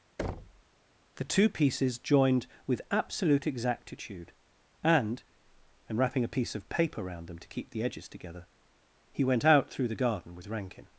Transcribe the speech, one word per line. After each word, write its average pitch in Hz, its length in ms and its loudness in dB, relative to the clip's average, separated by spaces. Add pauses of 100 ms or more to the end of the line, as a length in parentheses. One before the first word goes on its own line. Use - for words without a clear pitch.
(1160)
The 139 80 -4
two 208 240 4
pieces 135 480 2
joined 131 500 4 (200)
with 127 140 0 (100)
absolute 160 560 0
exactitude, 120 880 -6 (500)
and 127 400 2 (640)
and 113 120 -2
wrapping 127 260 2
a 113 40 -6
piece - 260 -2
of 104 140 -8
paper 165 340 -2
round 87 240 -8
them 85 120 -10
to - 80 -18
keep - 240 -8
the 110 120 -4
edges 120 260 -6
together, 87 380 -14 (680)
he 143 100 -2
went 127 220 2
out 151 240 6
through 127 180 -2
the 110 80 -2
garden 101 400 -2
with 87 120 -14
Rankin. 101 400 -8 (120)